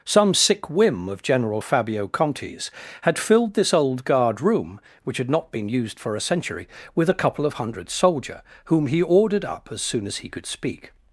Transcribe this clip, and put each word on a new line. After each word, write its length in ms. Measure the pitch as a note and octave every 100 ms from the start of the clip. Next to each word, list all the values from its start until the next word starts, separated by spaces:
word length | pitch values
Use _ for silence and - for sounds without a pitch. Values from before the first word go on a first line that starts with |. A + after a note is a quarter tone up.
Some 300 | - G#3 G#3
sick 360 | F3 - - -
whim 380 | D#3+ A3 G2+ F2+
of 140 | G2
General 400 | - C3 A2+ G#2+
Fabio 480 | - C3+ A2 G#2+ G2+
Conti's 640 | - D3+ - - - - - - -
had 160 | F3 D#3
filled 360 | - A3 A#3
this 180 | G#3+ -
old 320 | E3+ C#3 C3
guard 360 | C3 C3+ A#2+ G#2+
room, 380 | E3+ G#3 E2 G2 - _
which 140 | - A#2+
had 120 | B2
not 220 | D#3 -
been 180 | A#2 G#2
used 300 | B2+ A2+ -
for 160 | A#2
a 60 | G#2+
century, 480 | - F3 - E2+ - - -
with 140 | - E3
a 60 |
couple 300 | F3 D3 -
of 100 | D3
hundred 340 | - A2+ A2 F2
soldier, 540 | - F#3 D3+ - - - -
whom 220 | - D#3+ C#3+
he 160 | E3
ordered 420 | E3+ F3+ A3 G#3
up 240 | - F2 -
as 100 | A2
soon 260 | - A#2+ G2+
as 120 | -
he 100 | -
could 180 | - -
speak. 460 | - C3+ - - _ _